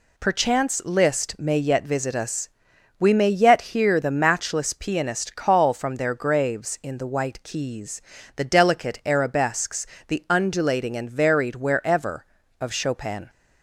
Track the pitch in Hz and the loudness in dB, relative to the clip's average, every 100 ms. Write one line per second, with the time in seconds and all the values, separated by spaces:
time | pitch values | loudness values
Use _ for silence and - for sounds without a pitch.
0 | _ _ 196 - 233 247 269 - - 185 | _ _ -4 -2 0 0 0 -4 -2 2
1 | 170 135 - - 151 151 143 139 143 143 | 2 2 -6 -6 -2 0 2 0 0 -4
2 | 131 123 113 - - _ _ _ _ _ | -2 -4 -4 -6 -8 _ _ _ _ _
3 | 196 214 202 190 226 240 - 233 214 170 | 2 4 2 4 6 6 2 0 2 2
4 | 143 139 156 175 - 156 147 - - 185 | 0 2 2 2 -2 -4 -4 -6 -4 -4
5 | 131 113 - - - 185 147 123 139 131 | -4 -6 -8 -4 2 4 4 0 -6 -4
6 | 127 120 147 151 131 113 110 - 135 127 | -4 -2 0 0 0 -4 -8 -10 -10 -10
7 | 127 135 135 - - 160 135 113 104 - | -6 -4 -6 -8 -12 -8 -8 -10 -12 -14
8 | - - - - 135 175 180 170 127 - | -16 -20 -16 -8 2 6 6 4 -4 -6
9 | - 143 135 143 127 - - - - - | 0 0 2 0 0 -2 -8 -8 -12 -16
10 | - 156 - 180 190 175 156 127 120 117 | -8 -8 0 0 2 0 0 0 -2 -6
11 | 120 123 151 156 123 120 139 139 - 170 | -6 0 2 2 0 -4 -2 0 2 0
12 | 113 80 _ _ _ _ 127 - 135 123 | 0 -8 _ _ _ _ -6 -4 -4 -4
13 | 113 104 92 _ _ _ | -6 -8 -10 _ _ _